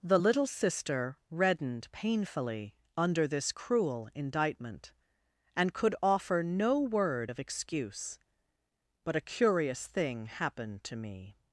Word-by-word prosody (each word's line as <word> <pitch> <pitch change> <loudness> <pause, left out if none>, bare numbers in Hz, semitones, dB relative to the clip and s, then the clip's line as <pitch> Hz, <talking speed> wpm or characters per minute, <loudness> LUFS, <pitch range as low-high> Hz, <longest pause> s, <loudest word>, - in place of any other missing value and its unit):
The 190 +2 +7
little 230 +10 +6
sister 140 - -1
reddened 160 -9 +1
painfully 125 - -3 0.2
under 165 -2 +3
this 145 -2 0
cruel 140 - 0
indictment 140 -6 -3 0.6
and 180 0 +3
could 220 -1 +2
offer 190 -2 +4
no 205 +10 +2
word 195 - +1
of 125 - -8
excuse, 135 -5 -5 0.9
but 165 - -2
a 155 - +2
curious 165 - +2
thing 130 - -2
happened 110 -2 -5
to - - -7
me. 100 -3 -11
155 Hz, 120 wpm, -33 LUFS, 120-190 Hz, 0.9 s, The